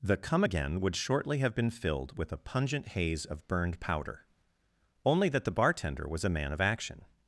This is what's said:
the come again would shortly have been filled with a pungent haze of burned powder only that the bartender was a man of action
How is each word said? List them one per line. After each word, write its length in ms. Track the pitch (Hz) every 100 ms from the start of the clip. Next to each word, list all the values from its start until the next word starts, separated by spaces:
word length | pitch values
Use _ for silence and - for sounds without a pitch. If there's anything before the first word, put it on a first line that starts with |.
the 140 | 101 95
come 260 | - 165
again 380 | - 85 69 87
would 140 | 95
shortly 440 | 85 - 135 - 147
have 180 | 131 113
been 140 | 117
filled 460 | 117 87 69 65 -
with 140 | 85
a 60 | 80
pungent 520 | - 127 135 143 -
haze 360 | 98 82 80
of 220 | - 76 -
burned 320 | 90 87 82
powder 460 | - 78 - - _ _ _ _ _ _ _ _
only 240 | 131 165 196
that 120 | 135
the 80 | -
bartender 560 | 87 127 170 78 69 73
was 160 | 80
a 60 | 101
man 240 | 82 71
of 80 | 78
action 440 | 98 113 - - - _